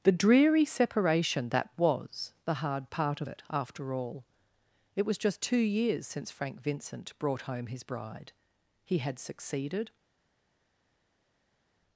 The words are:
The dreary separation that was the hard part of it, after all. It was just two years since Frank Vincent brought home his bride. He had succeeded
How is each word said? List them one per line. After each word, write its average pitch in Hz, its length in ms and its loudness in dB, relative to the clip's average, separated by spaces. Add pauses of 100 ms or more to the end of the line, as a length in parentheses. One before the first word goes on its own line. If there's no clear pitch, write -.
The 196 80 8
dreary 269 540 6
separation 165 840 2
that 127 280 0
was - 560 0 (120)
the 165 100 0
hard 135 340 -4
part 147 320 0
of 135 80 -4
it, 131 240 -10
after 135 460 -4
all. 127 320 -6 (680)
It 202 120 0
was 214 100 0
just - 240 0
two 240 220 2
years 214 440 0
since - 240 -8
Frank 135 300 -8
Vincent 143 580 -6
brought 139 240 -2
home 123 260 -6
his 123 140 -8
bride. 113 520 -10 (520)
He 185 140 0
had 131 220 -4
succeeded 147 720 -6 (2000)